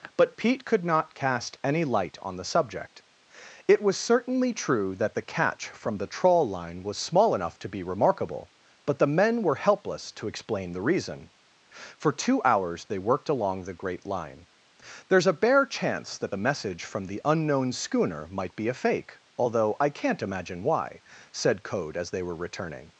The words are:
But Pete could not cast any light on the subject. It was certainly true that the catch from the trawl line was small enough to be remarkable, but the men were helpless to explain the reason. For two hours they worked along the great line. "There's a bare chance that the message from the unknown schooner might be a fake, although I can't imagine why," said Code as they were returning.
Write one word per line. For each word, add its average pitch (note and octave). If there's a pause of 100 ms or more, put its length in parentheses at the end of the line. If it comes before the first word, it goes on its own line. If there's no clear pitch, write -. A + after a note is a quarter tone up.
(180)
But B3+
Pete B3+
could G3+
not D#3+
cast B2+
any D#3
light G#2
on F#2
the F#2
subject. A2+ (640)
It G#3+
was G3
certainly B3+
true G2+
that G#2
the -
catch -
from G#2+
the G2
trawl F3
line F2
was G2+
small F#3
enough F2+
to -
be F#2+
remarkable, F#2 (360)
but C#3+
the D3
men G#3+
were D3
helpless -
to -
explain F#2+
the F#2
reason. F#2+ (360)
For -
two C4
hours F#2
they G2
worked A#2
along G2
the F2+
great F#2
line. E2 (640)
"There's F3+
a E3+
bare C4+
chance -
that A2
the G2
message A2
from G2
the G2+
unknown D3
schooner F2+
might F#2+
be G#2+
a B2+
fake, - (200)
although A2+
I C#3+
can't A3+
imagine F#2
why," A#2 (320)
said A2+
Code D#2+
as F2
they F#2+
were F2
returning. E2